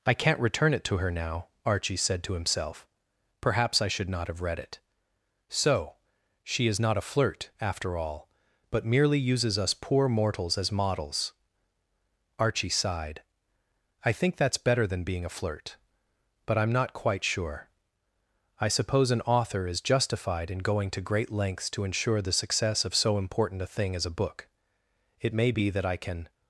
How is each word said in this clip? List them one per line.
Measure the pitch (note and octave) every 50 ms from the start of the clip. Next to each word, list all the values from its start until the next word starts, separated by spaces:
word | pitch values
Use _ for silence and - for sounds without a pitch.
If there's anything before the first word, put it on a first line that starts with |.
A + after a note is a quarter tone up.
| _
"I | - B2
can't | - - D#3 D#3 -
return | B2 A2+ - - D3+ D#3 C#3+
it | - -
to | - G#2
her | F2 F#2 F2+
now," | F2 E2 E2 D#2+ E2 F2 - _ _ _ _
Archie | A2+ G#2 G2 - - F#2+
said | F2+ - - F#2+ F2+ -
to | - F#2+
himself. | E2+ E2+ - - F#2 D#2 D2+ E2 - - _ _ _ _ _ _ _ _ _ _ _
"Perhaps | - B2+ G2 A#2 A#2+ A#2 - -
I | G#2+
should | F#2+ - - G2+ F2+
not | F#2 F2 E2+
have | - E2+ F2
read | F2+ E2+ E2 -
it. | - _ - - _ _ _ _ _ _ _ _ _ _ _ _ _
So | _ - - - D3+ C3+ G2+ D#2 - - _ _ _ _ _ _ _ _ _
she | _ - - - B2 A2+
is | G#2 G2
not | A2+ A2+ G#2+ G2+
a |
flirt, | - - - D3 C#3 G2+ - - - - _ _
after | A2+ G2+ F2+ - - F#2 F2 E2+
all, | D#2+ D#2 D2 D2 - _ _ _ _ _ _ _ _ _
but | - A2+ F#2+
merely | A2+ A#2+ C3+ D3 D3 D3 C#3+
uses | C3 B2 B2+ B2 A#2+ A#2 G2 G#2
us | G2 F2+ -
poor | _ - - C#3 C3+ C#3 C3
mortals | A#2 A2 G#2+ G#2+ G2+ - F2+ E2+ -
as | G2+ F#2 -
models." | G#2 G2 G2 G2 F#2 E2+ D2+ D2 C#2+ - - - _ _ _ _ _ _ _ _ _ _ _ _ _ _ _ _ _ _ _ _ _
Archie | - A2+ A2+ - - - F2+
sighed. | - - - G2+ F2+ E2 D#2 D#2 D#2 - _ _ _ _ _ _ _ _ _ _ _ _ _ _ _ _ -
"I | B2
think | A2 - F3+ F#3 -
that's | - D3 B2+ -
better | - _ B2 B2 A#2+ A2
than | F#2 F#2 F2+ F2
being | G2 F#2 F2+ E2+
a | E2
flirt | - - G#2 E2+ D2+ - _ - - _ _ _ _ _ _ _ _ _ _ _ _ _ _
but | - A2+
I'm | G#2+ G#2+ A2+
not | A#2 B2+ B2+ A2+ _
quite | - - A#2 G2+ F#2+ -
sure. | - - G2+ F2 D#2 D2 C#2 - _ _ _ _ _ _ _ _ _ _ _ _ _ _ _ _ _ _
I | _ G#2+ G#2+
suppose | - - A2 - - C3+ C3+ A#2+
an | B2 A2+
author | - A#2+ A#2+ A#2+ A#2 - - G2 F#2
is | F2+ F2 -
justified | - - C3 C3+ - - A#2 - - G2 F2+ E2 E2+ E2+
in | F#2 F#2
going | F#2 G#2+ G#2 G#2 G2+ F#2+
to | - G2
great | F#2 - G#2 G#2+ - -
lengths | G#2+ G#2 G2+ F#2+ F#2 - - -
to | - - G2+
ensure | F#2+ F2+ - - A#2+ A2 G#2+
the | F#2+ F#2+
success | F#2 - - - - - A#2 A2 G#2+ - -
of | F#2 -
so | - - A2+ G#2
important | G2+ F#2+ F#2 - - A2 - G2 F#2
a | F#2
thing | - - - G#2 F#2+ F#2
as | F2+ -
a | F2 E2
book. | - G2+ D#2+ - - - _ _ _ _ _ _ _ _ _ _ _ _ _ _ _
It | - A#2 A2
may | A2 A#2 B2
be | A#2 A2 G2+ G2+
that | F#2 G2 F#2
I | F#2 F#2
can | - - - F2 E2+ E2 - _ _ _